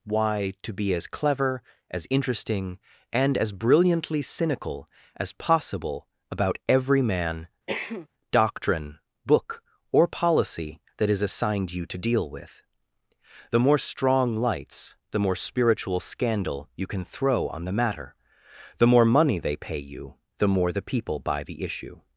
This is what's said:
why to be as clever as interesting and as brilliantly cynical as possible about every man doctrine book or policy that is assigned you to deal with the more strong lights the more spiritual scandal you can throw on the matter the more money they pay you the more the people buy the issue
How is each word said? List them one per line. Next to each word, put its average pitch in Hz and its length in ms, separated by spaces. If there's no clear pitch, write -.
why 104 500
to 107 100
be 98 200
as 85 140
clever 135 540
as 87 180
interesting 110 680
and 135 240
as 107 160
brilliantly 156 720
cynical 104 640
as - 180
possible 85 760
about 95 260
every 135 340
man 85 460
doctrine 87 680
book - 380
or 160 160
policy 110 720
that 104 120
is 101 120
assigned 101 520
you 87 140
to - 100
deal 95 320
with 71 340
the 117 80
more 139 180
strong 131 580
lights 107 600
the 107 80
more 95 160
spiritual 110 640
scandal 87 760
you 95 120
can 92 180
throw 117 420
on 82 180
the 92 80
matter 104 420
the 120 100
more 120 180
money 120 340
they 76 180
pay 78 220
you 69 360
the 104 100
more 92 240
the 95 100
people 78 380
buy 73 240
the 80 200
issue - 400